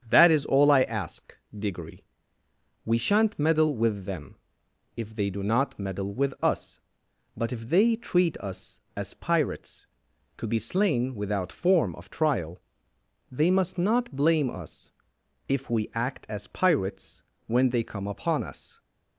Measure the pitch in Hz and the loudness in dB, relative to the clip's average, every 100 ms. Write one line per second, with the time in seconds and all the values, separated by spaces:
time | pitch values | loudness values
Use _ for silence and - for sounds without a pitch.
0 | 113 120 170 156 - 135 147 139 131 110 | 4 6 6 4 2 4 6 4 2 -2
1 | 85 - - - _ 107 101 90 80 92 | -4 -8 -12 -20 _ -4 -4 -4 -10 -12
2 | _ _ _ _ _ _ _ _ - 117 | _ _ _ _ _ _ _ _ -2 0
3 | - 208 220 - 151 156 156 120 113 101 | 2 2 2 2 2 4 2 2 0 0
4 | 95 90 73 - _ _ _ _ _ - | -4 -6 -8 -18 _ _ _ _ _ -8
5 | 107 110 101 98 98 117 139 - 98 95 | -6 -2 -2 0 2 2 0 -2 -4 -2
6 | 98 107 139 - 165 95 - - _ _ | -4 -2 -2 0 -2 -2 -6 -12 _ _
7 | _ _ _ - 113 117 113 170 233 226 | _ _ _ -4 -2 -2 0 2 4 0
8 | - 180 175 - 101 95 - - _ - | 0 2 2 0 -4 -4 -4 -8 _ -4
9 | 98 - - 165 113 76 - - - _ | -4 -6 0 2 2 -2 -6 -10 -12 _
10 | _ _ _ - 110 113 - 185 202 127 | _ _ _ -8 -2 0 0 0 2 2
11 | 127 120 98 101 90 - 175 185 101 82 | -2 -4 -2 -2 -2 -2 2 2 2 -4
12 | - - 156 117 80 87 _ _ _ _ | -12 0 0 0 -4 -10 _ _ _ _
13 | _ _ _ 127 170 185 180 - 185 240 | _ _ _ 0 2 2 0 0 2 2
14 | 240 131 151 165 135 90 80 - - _ | -2 0 2 2 0 -4 -8 -8 -8 _
15 | _ _ _ _ - 135 - 117 107 117 | _ _ _ _ -4 -2 0 -2 -2 -2
16 | 127 - - 104 - - 185 139 95 - | -4 -6 -8 -8 -8 0 2 2 0 -4
17 | - - _ _ - 120 131 120 113 101 | -12 -12 _ _ 0 2 4 2 -2 -6
18 | 101 101 170 151 82 - - - _ _ | -6 -4 -2 0 -2 -8 -12 -12 _ _
19 | _ | _